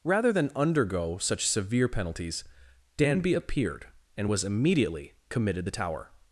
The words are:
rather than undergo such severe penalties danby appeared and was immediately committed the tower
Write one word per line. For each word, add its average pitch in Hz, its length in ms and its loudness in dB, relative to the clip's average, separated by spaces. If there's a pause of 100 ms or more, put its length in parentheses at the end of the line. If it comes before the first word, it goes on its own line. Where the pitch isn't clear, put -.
rather 220 300 2
than 156 220 2
undergo 95 600 2
such - 300 -2
severe 117 400 2
penalties 85 560 -4 (540)
danby 165 360 2
appeared 104 540 -2 (300)
and 104 120 -2
was 101 160 0
immediately 101 720 0 (140)
committed 95 380 -2
the 95 80 -4
tower 87 400 -6 (200)